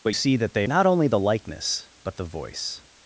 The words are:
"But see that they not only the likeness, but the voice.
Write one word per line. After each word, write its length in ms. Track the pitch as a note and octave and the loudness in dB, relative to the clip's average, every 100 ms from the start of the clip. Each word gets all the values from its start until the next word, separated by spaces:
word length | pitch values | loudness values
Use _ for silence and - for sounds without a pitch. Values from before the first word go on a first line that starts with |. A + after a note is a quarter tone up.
"But 100 | A2+ | -2
see 260 | G#2 C#3 C3 | 0 2 2
that 180 | A2 | 0
they 140 | A2 G#2 | 0 2
not 180 | D#3+ F#3+ | 4 4
only 220 | F3+ D3 | 4 4
the 120 | A2 | 2
likeness, 680 | G2 A2 - D#2 - - - - | 2 0 -4 -8 -8 -8 -10 -12
but 120 | F#2+ - | -10 -8
the 80 | |
voice. 580 | F2 E2 A#1 - - - - - | -10 -8 -10 -10 -12 -12 -20 -20